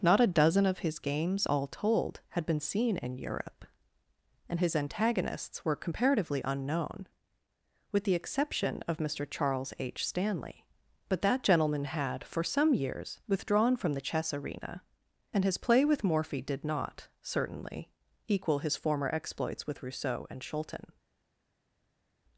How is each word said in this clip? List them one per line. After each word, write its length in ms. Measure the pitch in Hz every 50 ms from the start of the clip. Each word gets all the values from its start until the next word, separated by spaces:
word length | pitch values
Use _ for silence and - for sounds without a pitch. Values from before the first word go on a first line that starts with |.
| -
Not 160 | 170 185 220
a 80 | 247
dozen 380 | 202 170 165 151 160 175 196 196
of 140 | 190 185 -
his 200 | - 165 156 -
games 460 | - 143 143 151 160 180 196 196 -
all 240 | - 147 143 139
told 540 | 143 - - - 214 233 180 - - - - _ _
had 160 | - 175 156
been 140 | - 160 151
seen 380 | - - - 196 247 240 202
in 200 | - - 127 127
Europe, 480 | 127 135 127 - - - - - _ - - _ _ _ _ _ _ _ _ _ _ _ _ _ _ _
and 120 | - 170 160
his 160 | 180 170 -
antagonists 880 | 156 143 - - - 214 233 233 202 147 - - - - - - - -
were 100 | 160 147
comparatively 680 | - - 170 160 - 240 269 285 233 165 - 143 135 -
unknown, 600 | - 139 139 135 139 151 170 156 - - - - _ _ _ _ _ _ _ _ _ _ _ _ _ _ _ _ _
with 120 | - 202 202
the 120 | 202 180
exception 680 | 170 - - - - 294 302 - - - 147 - - -
of 120 | - 160 -
Mister 260 | 151 151 - - 147
Charles 480 | 143 - - 151 139 135 131 135 - - -
H. 260 | 131 123 - - -
Stanley. 600 | - - 180 190 214 202 147 - 53 - - _ _ _ _ _ _ _ _ _ _
But 140 | 196 180 -
that 200 | 196 240 262 -
gentleman 420 | - 180 160 156 151 147 143 143
had, 380 | 139 151 160 139 127 127 131 -
for 200 | - - 160 165
some 320 | - - 277 302 320 277
years, 460 | 156 135 - - - - - - - _
withdrawn 480 | - 196 190 - - 208 208 226 247 254
from 180 | - - 160 147
the 80 | -
chess 320 | - - - 160 160 - -
arena, 500 | 143 143 - - - - - - 180 _ _ _ _ _ _ _ _ _ _ -
and 100 | 202 185
his 140 | 196 185
play 260 | - - - 233 254 285
with 200 | 294 302 277 -
Morphy 380 | 185 160 156 156 - - 131
did 220 | 131 - 143 135 -
not, 440 | 151 156 139 - - - - - - _ _ _
certainly, 680 | - - 160 - - - - - - - - 165 _ _ _ _ _ _ _ _
equal 320 | - 208 185 - - 147 143
his 180 | 147 156 -
former 300 | - - 156 151 143 143 131
exploits 560 | - 160 - - - - 135 117 113 - -
with 160 | - 143 -
Rousseau 460 | - 127 - - - 135 120 - - -
and 120 | - 131
Schulten. 500 | - - - 151 156 - - - - - _ _ _ _ _ _ _ _ _ _ _ _ _ _ _ _ _ _ _ _ _ _ _ _ _ _ _ _ _